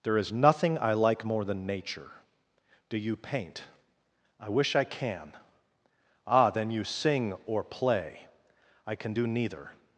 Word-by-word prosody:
There 110 0 +1
is 105 -1 0
nothing 150 +7 +5
I 110 -1 +2
like 110 +1 +3
more 110 -2 -2
than 95 -1 -5
nature. 100 0 -6 0.8
Do 110 - -3
you 110 +1 -3
paint?" - - -7 0.8
"I 105 - -12
wish 140 +7 +2
I 140 - +6
can." 115 - -7 0.9
"Ah, - - +7
then 110 0 -2
you 110 -2 -2
sing 125 - 0
or - - -2
play?" - - -2 0.6
"I - - -5
can 115 -2 -7
do 120 +2 0
neither." 115 -4 -4
110 Hz, 150 wpm, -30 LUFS, 105-120 Hz, 0.9 s, Ah